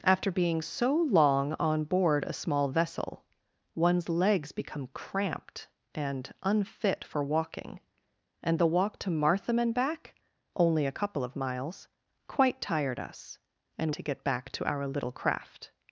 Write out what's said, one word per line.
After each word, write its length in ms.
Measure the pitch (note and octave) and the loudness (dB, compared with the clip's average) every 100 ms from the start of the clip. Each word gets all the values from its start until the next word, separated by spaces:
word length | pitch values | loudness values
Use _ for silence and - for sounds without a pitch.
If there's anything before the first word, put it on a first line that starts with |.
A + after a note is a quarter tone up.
After 280 | - F#3 G3 | 2 2 2
being 300 | F3+ F3 E3 | 2 2 0
so 320 | - - B3 | -2 -2 0
long 600 | D4+ D#4+ F#3 C#3+ C#3 C#3 D#3 | 2 4 6 6 4 0 0
on 240 | D#3+ D#3 | 0 0
board 420 | D3+ F#3 F3 D3 | 0 2 4 2
a 80 | - | 0
small 360 | D3 - C#3+ C#3+ | -6 -2 0 2
vessel, 540 | D3 E3 - - - _ _ _ _ _ | 0 -2 -4 -6 -8 _ _ _ _ _
one's 340 | - E3+ F3+ E3+ | 0 2 2 0
legs 420 | E3+ F#3+ G3 D3 | 0 2 2 -2
become 360 | - C#3 D3 C3 | -8 -6 -6 -8
cramped 760 | - - F#3+ G3 - - - - _ _ | -10 -6 -4 -2 -4 -8 -16 -18 _ _
and 400 | - C#3+ C3+ B2+ - | -4 -4 -4 -8 -6
unfit 640 | F#3+ G#3+ G3+ - G#3 - | 0 0 -2 -2 -2 -2
for 200 | - D3+ | -4 -4
walking, 560 | C#3+ D#3 D#3+ - - - _ _ _ _ _ _ | 0 0 -2 -10 -12 -14 _ _ _ _ _ _
and 160 | E3+ E3 | 0 4
the 80 | |
walk 320 | E3 F3 G3+ - | 4 4 0 -2
to 120 | G3 | -2
Martham 500 | D#3+ D3+ F#3+ - A#3 | 2 2 2 0 0
and 140 | A#3 | 0
back, 400 | A#3 C4+ E4 - _ _ _ _ | 0 -2 -4 -12 _ _ _ _
only 300 | - E3+ D#3+ | 2 2 4
a 60 | C#3 | 0
couple 320 | - G3+ D3+ | -2 -4 -2
of 120 | B2 | -4
miles, 520 | C#3 C3 B2+ C#3+ - - _ _ _ - | -4 -4 -2 -6 -8 -20 _ _ _ -6
quite 340 | - C4 - | 2 2 2
tired 380 | - D#3+ C#3 B2 | -2 0 0 -4
us, 380 | - - - - _ _ _ - | -8 -12 -20 -20 _ _ _ -4
and 140 | D#3+ | -4
to 80 | C#3+ | -2
get 220 | D#3 C#3 | -4 -4
back 260 | - B2+ - | -2 -4 -6
to 120 | - | -6
our 240 | - C#3+ C#3 | -4 -2 -4
little 240 | C#3 B2+ | -4 -6
craft. 600 | C3 D#3 - - - - _ _ | -2 -2 -2 -8 -20 -20 _ _